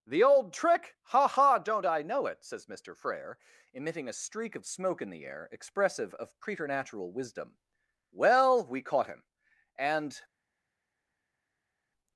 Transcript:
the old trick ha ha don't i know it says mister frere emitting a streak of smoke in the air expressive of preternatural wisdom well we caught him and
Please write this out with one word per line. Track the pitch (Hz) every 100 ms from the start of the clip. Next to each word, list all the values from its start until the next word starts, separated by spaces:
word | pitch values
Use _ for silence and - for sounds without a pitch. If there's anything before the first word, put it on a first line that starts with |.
| -
the | 151
old | 262 277 196
trick | - 330 339 - _
ha | _ 254 277
ha | - 277 233
don't | 170 214
i | 180 165
know | 151 262
it | 113 80
says | - 104 -
mister | 95 -
frere | 85 135 85 78 120 _ _ _
emitting | 127 151 165 127
a |
streak | - - 214 226
of | -
smoke | - - 185 170
in | 104
the | 82 69
air | 71 -
expressive | - - - 196 - 104
of | - - _
preternatural | - 196 143 139 135 107 90
wisdom | 104 123 - - _ _ _ _ _ _
well | 92 165 254 262 247
we | 147 131
caught | - 139
him | 117 65 _ _ _ _ _ -
and | 139 156 147 - - _ _ _ _ _ _ _ _ _ _ _ _ _ _ _ _ _ _